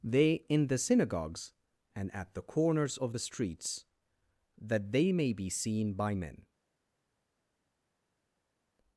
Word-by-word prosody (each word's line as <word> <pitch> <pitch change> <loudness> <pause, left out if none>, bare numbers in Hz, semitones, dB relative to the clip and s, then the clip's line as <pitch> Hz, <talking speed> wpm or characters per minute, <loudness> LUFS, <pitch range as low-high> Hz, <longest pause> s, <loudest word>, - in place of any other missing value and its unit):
They 150 +7 +4
in 150 -1 +4
the 130 -1 +1
Synagogues 85 - +1 0.4
and 95 -2 -7
at 95 -1 -9
the - - -8
corners 155 -3 +1
of 125 -2 -4
the 120 - -4
streets, 115 - -4 0.7
that 110 -2 -2
they 155 - +4
may 150 -10 +2
be 95 -2 -6
seen 110 +2 -1
by 105 +1 -1
men. 90 -6 -7
115 Hz, 120 wpm, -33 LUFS, 100-150 Hz, 0.7 s, They